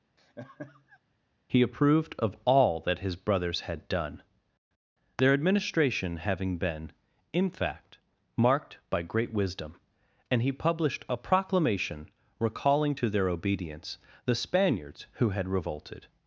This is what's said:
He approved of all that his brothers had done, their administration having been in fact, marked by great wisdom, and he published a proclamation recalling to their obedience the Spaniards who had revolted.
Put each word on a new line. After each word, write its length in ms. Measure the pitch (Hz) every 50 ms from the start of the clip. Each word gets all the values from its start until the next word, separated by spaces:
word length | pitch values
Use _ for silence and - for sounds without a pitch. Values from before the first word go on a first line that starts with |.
| _ _ _ _ _ _ _ 113 127 - - _ 147 - - _ _ _ - _ _ _ _ _ _ _ _ _ _ _
He 120 | - 123
approved 520 | 123 113 - - 147 143 151 160 156 - -
of 200 | - 117 104 - - _
all 340 | 123 131 139 127 95 82 82 -
that 140 | 90 90 82
his 180 | 95 98 90
brothers 500 | 87 _ - 101 92 87 87 85 - -
had 220 | - 85 76 - _
done, 340 | 95 87 78 76 78 - - _ _ _ _ _ _ _ _ _ _ _ _ _ _ _ _ _ _
their 160 | - 131 135
administration 840 | 139 143 151 180 202 202 - - - 165 151 127 - - - 87 85 82
having 400 | 82 104 95 90 98 95 90 85
been 340 | 92 87 80 78 80 80 _ _ _ _ _ _ _ _
in 180 | - 170 196 180
fact, 480 | - - 90 76 69 - _ _ - _ _ _ _ _ _ _ _
marked 400 | - 117 123 135 147 - - - - _ _
by 140 | - 87
great 300 | 87 85 - 110 117 131
wisdom, 420 | 117 104 98 92 87 - 78 78 82 _ _ _ _ _ _ _ _ _ _ _
and 120 | 131 117
he 100 | 117 135
published 520 | 135 139 - 170 170 160 165 139 - - - -
a 80 | 127
proclamation 920 | - - - 185 190 190 - 190 180 165 123 104 95 - - 80 76 78 - _ _ _ _ _ _
recalling 560 | 113 110 - - - 143 143 151 151 147
to 160 | 143 - - 110
their 220 | 104 101 95 92
obedience 680 | 87 82 - 98 98 90 90 80 76 78 - - - - _ - - - _
the 100 | - 120
Spaniards 720 | - - - - 180 196 180 123 87 73 71 - - - _
who 180 | _ - 123 107
had 180 | 95 101 90 92
revolted. 600 | 95 95 85 87 78 76 _ - - - - _ _ _ _